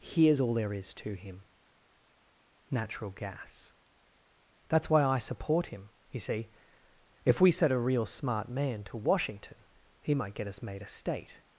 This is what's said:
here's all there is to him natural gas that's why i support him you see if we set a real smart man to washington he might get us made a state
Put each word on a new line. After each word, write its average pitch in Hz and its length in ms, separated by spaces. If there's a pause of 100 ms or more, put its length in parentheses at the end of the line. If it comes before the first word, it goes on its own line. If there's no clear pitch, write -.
here's 156 380
all 120 140
there 107 180
is 98 220
to - 180
him 95 300 (1300)
natural 113 400
gas - 640 (920)
that's - 220
why 156 140
i 135 160
support 156 480
him 101 240 (180)
you 127 100
see 110 300 (760)
if - 160
we 185 120
set 156 200
a 131 60
real 120 300
smart 117 420
man 123 360
to - 120
washington 117 600 (420)
he 147 160
might 104 200
get 104 120
us - 140
made 98 200
a 101 60
state - 540 (160)